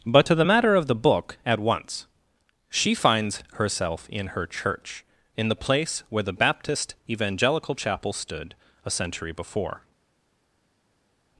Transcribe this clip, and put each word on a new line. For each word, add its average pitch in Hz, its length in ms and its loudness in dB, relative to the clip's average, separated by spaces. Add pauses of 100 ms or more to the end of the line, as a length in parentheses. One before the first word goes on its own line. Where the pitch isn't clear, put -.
But 127 200 8
to 170 100 4
the 160 100 4
matter 214 320 4
of 165 120 2
the 127 80 2
book 110 500 2
at 113 140 2
once. 104 460 -2 (640)
She - 240 0
finds 110 500 2 (100)
herself 92 580 -4
in 98 180 -8
her 90 160 -6
church, - 600 -8 (320)
in 110 120 0
the 110 60 2
place - 560 -2
where 107 120 0
the 95 100 -4
Baptist - 640 -2 (140)
Evangelical 117 680 -2
chapel 101 360 -4
stood - 440 -10 (280)
a - 60 -8
century 85 420 -6
before. - 540 -6 (1500)